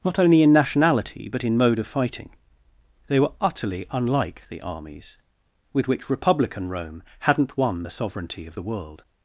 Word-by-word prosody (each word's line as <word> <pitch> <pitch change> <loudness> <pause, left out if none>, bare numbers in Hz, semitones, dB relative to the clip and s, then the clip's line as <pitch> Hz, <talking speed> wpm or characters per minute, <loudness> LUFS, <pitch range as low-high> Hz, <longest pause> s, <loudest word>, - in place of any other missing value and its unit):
Not 185 +1 -2
only 170 -3 +7
in 150 -1 +8
nationality 150 -1 +3
but 130 -1 -5
in 115 -1 +1
mode 120 -2 +4
of 110 - -4
fighting 125 0 -4 0.8
they 140 -1 +2
were 145 - +2
utterly 105 - -3
unlike 130 +2 -1
the - - -12
armies 75 -4 -12 0.6
with 135 -2 0
which 130 - -2
republican 135 - 0
Rome 85 -2 -9 0.2
hadn't 145 -2 +1
won 120 -11 -1
the 85 0 -9
sovereignty 95 -6 -7
of 80 - -17
the - - -9
world. 95 -9 -9
125 Hz, 170 wpm, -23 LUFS, 90-140 Hz, 0.8 s, in